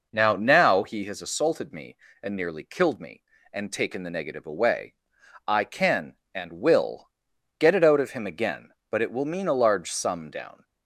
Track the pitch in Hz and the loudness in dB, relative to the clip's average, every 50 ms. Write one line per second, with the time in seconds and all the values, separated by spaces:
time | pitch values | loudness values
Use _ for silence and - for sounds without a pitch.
0 | _ _ - 110 110 107 104 92 107 123 147 170 170 127 98 95 104 - 117 104 | _ _ 0 2 4 4 4 2 4 6 6 6 8 6 6 4 2 -2 -6 -8
1 | 98 104 98 - 87 - - - 147 160 - - - - - 80 67 62 - _ | -6 -8 -8 -10 -10 -8 -4 -2 -2 -2 -2 -4 -8 -10 -10 -14 -14 -14 -20 _
2 | _ - _ _ - 101 101 98 90 85 80 78 76 _ - - 185 165 123 - | _ -20 _ _ -10 -8 -6 -4 -6 -6 -6 -10 -14 _ -2 0 0 0 0 -4
3 | 82 64 52 _ _ _ _ _ _ _ - 101 104 98 - - 117 95 - 98 | -12 -18 -18 _ _ _ _ _ _ _ -10 -10 -10 -8 -4 -6 -6 -4 -4 -10
4 | 90 87 85 82 76 76 76 76 - 80 78 82 117 117 90 50 53 - _ _ | -10 -6 -8 -6 -8 -8 -12 -12 -12 -12 -4 0 0 0 0 0 -6 -14 _ _
5 | _ _ _ _ _ _ - - _ - 104 107 104 - - - 185 180 139 95 | _ _ _ _ _ _ -20 -12 _ -2 0 0 0 -4 -4 -2 0 0 0 -2
6 | 78 65 _ _ _ _ _ 95 87 85 85 85 107 160 160 107 67 53 60 - | -4 -10 _ _ _ _ _ -12 -12 -12 -12 0 4 4 4 4 4 0 -8 -12
7 | _ _ _ _ _ _ _ _ _ _ _ _ 151 160 185 190 165 156 147 139 | _ _ _ _ _ _ _ _ _ _ _ _ 4 4 6 6 6 6 6 4
8 | 135 - - 127 104 95 80 78 113 101 73 58 60 _ _ _ _ _ - 107 | 0 -2 -6 -8 -8 -8 -4 -4 -4 -4 -4 -6 -12 _ _ _ _ _ -2 -2
9 | 113 98 110 127 143 151 165 190 196 175 139 127 120 110 104 95 82 - - - | -2 -2 -2 -6 -4 -4 -6 -4 -2 -2 2 4 4 4 4 2 -2 -8 -8 -4
10 | - 110 90 85 80 76 - 69 60 50 - _ _ _ _ _ _ | -4 -4 -4 -4 -10 -12 -12 -14 -14 -14 -18 _ _ _ _ _ _